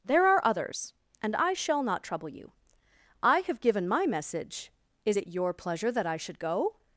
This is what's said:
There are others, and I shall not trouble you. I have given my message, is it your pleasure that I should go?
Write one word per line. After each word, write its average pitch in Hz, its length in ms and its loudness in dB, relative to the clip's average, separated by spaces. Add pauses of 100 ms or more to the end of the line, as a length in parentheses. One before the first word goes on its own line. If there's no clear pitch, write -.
There 330 220 4
are 381 180 6
others, - 500 -2 (280)
and 214 140 -2
I 359 180 2
shall 294 300 0
not 208 200 -2
trouble 160 260 -8
you. - 220 -16 (720)
I 277 200 4
have 339 200 -4
given 208 260 2
my 311 200 2
message, - 640 -6 (340)
is 208 140 2
it - 120 -2
your 180 260 0
pleasure 180 380 -2
that 226 140 0
I 165 120 0
should 160 220 -10
go? 196 380 0 (180)